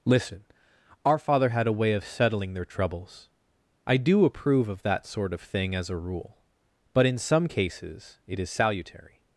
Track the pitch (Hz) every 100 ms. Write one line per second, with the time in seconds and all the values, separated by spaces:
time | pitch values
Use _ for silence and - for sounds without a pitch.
0 | - 123 - 95 _ _ _ _ _ -
1 | 143 151 - 139 131 117 113 107 110 104
2 | - - 117 104 95 92 85 - 92 85
3 | 90 - - _ _ _ _ _ - 131
4 | 127 202 160 - 143 135 110 95 104 95
5 | - - 98 85 - 101 95 92 87 90
6 | 87 90 - _ _ _ _ _ _ 127
7 | 127 123 - 160 170 - 90 - 90 82
8 | - - - 92 90 - 110 101 - -
9 | - _ _